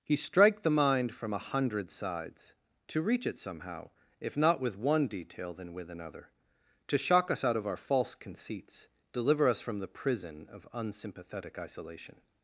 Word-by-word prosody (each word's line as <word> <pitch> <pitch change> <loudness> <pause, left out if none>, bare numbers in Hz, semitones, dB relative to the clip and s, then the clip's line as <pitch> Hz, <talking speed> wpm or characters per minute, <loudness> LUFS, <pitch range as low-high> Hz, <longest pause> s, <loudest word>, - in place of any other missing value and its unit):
He 150 - +3
strike 205 +7 +6
the - - +4
mind 135 -5 +4
from 110 -3 -5
a - - 0
hundred 105 -4 -2
sides, - - -7 0.3
to 155 - 0
reach 240 +7 +1
it - - -2
somehow, 90 -6 -10 0.3
if - - -6
not 155 +2 +5
with 125 -6 -2
one 145 +6 +3
detail 90 -2 -8
then 85 -1 -12
with 90 -1 -9
another, 85 -2 -12 0.6
to 140 - +3
shock 180 +4 +5
us - - -1
out 120 -3 +3
of 110 -2 -2
our 100 - -2
false 130 -3 0
conceits, - - -12 0.2
deliver 145 +5 +4
us 120 -5 +3
from 110 -4 -5
the 95 - -6
prison 90 - -4
of - - -16
unsympathetic 105 -5 -8
isolation. 80 0 -11
120 Hz, 175 wpm, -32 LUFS, 95-150 Hz, 0.6 s, strike